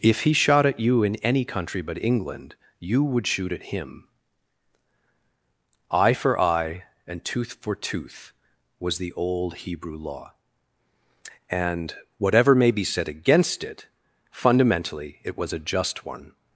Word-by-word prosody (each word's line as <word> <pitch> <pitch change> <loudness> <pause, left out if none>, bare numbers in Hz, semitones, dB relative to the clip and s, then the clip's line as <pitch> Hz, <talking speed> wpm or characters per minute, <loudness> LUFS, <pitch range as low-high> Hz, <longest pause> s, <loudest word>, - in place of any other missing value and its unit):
If 115 0 +4
he 155 - +3
shot 145 -1 +6
at 140 -4 +1
you 115 0 +3
in 105 0 +1
any 125 +4 +1
country 90 -3 -5
but 80 - -8
England, 115 -4 -2 0.2
you 115 +11 +1
would 125 -8 -1
shoot 90 -1 -1
at 90 - -7
him. - - -8 1.8
Eye - - +5
for - - 0
eye, 85 +1 0 0.2
and 85 -1 -10
tooth 120 0 -5
for 105 -1 -4
tooth, - - -8 0.5
was 90 -1 -2
the 90 -1 -7
old 90 -1 -3
Hebrew 85 -3 -9
law, 80 0 -11 1.2
and 85 -3 -2 0.2
whatever 115 +7 +6
may 125 -2 +6
be 105 -3 -2
said - - -2
against 135 - +3
it, - - -11 0.5
fundamentally 85 - +2
it - - -7
was - - -4
a - - -4
just 80 - -2
one." - - -12
95 Hz, 145 wpm, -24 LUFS, 85-120 Hz, 1.8 s, shot